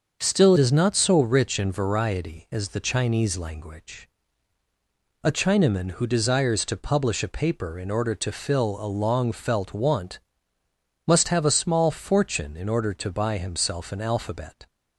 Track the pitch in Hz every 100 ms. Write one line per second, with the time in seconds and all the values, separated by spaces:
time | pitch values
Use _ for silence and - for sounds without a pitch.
0 | _ _ - - 196 180 127 143 190 -
1 | - 175 117 135 120 - 98 95 98 104
2 | 113 92 98 80 _ 117 101 104 - 127
3 | 123 113 110 90 80 78 78 80 - -
4 | - _ _ _ _ _ _ _ _ _
5 | _ _ 156 - 190 208 151 95 92 87
6 | 117 120 110 127 131 107 - 104 - 147
7 | 131 101 98 - 160 170 85 85 92 110
8 | 117 104 107 - - 139 113 101 107 101
9 | 107 123 123 - - 110 95 104 135 135
10 | 92 - _ _ _ _ _ _ _ _
11 | - 165 - 175 151 - - 165 165 -
12 | - 196 190 - 73 78 98 117 107 95
13 | 104 95 107 107 90 85 - 87 - 98
14 | 110 117 - 87 82 _ - _ _